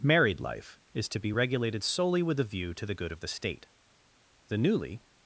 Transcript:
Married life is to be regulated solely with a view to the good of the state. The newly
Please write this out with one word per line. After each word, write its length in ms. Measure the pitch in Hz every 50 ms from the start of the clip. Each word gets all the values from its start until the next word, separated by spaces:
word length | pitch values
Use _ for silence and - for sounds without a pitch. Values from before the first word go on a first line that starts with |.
| -
Married 360 | 143 156 170 143 107 87 -
life 400 | 62 62 57 53 - - - _ _ _ -
is 120 | 113 107
to 120 | - - 107
be 120 | 101 107
regulated 540 | 107 117 123 123 131 127 117 113 110 107 -
solely 380 | - - - 180 180 180 180
with 180 | 175 165 151 139
a 40 | 131
view 300 | 107 104 92 90 87 85
to 120 | - -
the 80 | 101
good 200 | 98 - 87 82
of 100 | 85 82
the 60 | 87
state. 380 | 92 - - - 98 80 - - _ _ _ _ _ _ _ _ _ _ _ _ _ _ _ _
The 100 | _ 104
newly 440 | 104 120 180 226 - 80 65 92 117 _ _ _ _ _